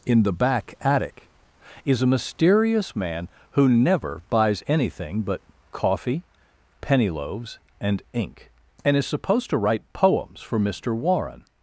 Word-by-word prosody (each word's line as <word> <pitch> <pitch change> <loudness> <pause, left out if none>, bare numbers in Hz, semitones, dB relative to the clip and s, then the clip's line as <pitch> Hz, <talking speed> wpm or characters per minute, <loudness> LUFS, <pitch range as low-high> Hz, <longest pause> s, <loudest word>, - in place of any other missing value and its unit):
In 115 -3 +5
the 100 -2 +1
back 125 +5 0
attic - - 0 0.6
is 130 -3 +2
a 130 - +4
mysterious 200 - +3
man 85 -4 -4 0.2
who 140 -2 +5
never 120 - +2
buys 110 -3 +3
anything 130 -7 -1
but - - -4 0.3
coffee, 140 +8 -1 0.6
penny 125 -7 +3
loaves, 95 +9 -7 0.2
and 100 -1 -1
ink, - - -6 0.4
and 145 0 +5
is 140 - +2
supposed 200 - -1
to - - +1
write 105 +1 -1
poems 190 0 +2
for 115 - -4
Mister 105 +3 -1
Warren. 115 - -1
120 Hz, 140 wpm, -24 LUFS, 100-145 Hz, 0.6 s, In